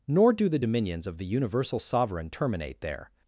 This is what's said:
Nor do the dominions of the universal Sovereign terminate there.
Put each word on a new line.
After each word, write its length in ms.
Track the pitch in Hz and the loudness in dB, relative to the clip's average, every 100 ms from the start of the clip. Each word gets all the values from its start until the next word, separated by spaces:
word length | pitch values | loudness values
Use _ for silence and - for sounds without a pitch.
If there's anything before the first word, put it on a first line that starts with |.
| - | 2
Nor 260 | 156 226 | 6 6
do 160 | 214 202 | 6 2
the 100 | 151 | 2
dominions 500 | 117 117 101 85 95 | 2 0 0 -2 -6
of 100 | 82 | -8
the 80 | |
universal 540 | 92 117 120 117 131 117 | -2 -2 0 -2 -2 -4
Sovereign 500 | - 123 120 87 80 | 0 0 0 -2 -8
terminate 520 | - 143 92 73 67 | -4 -2 -2 -6 -8
there. 300 | 80 71 - _ | -8 -8 -12 _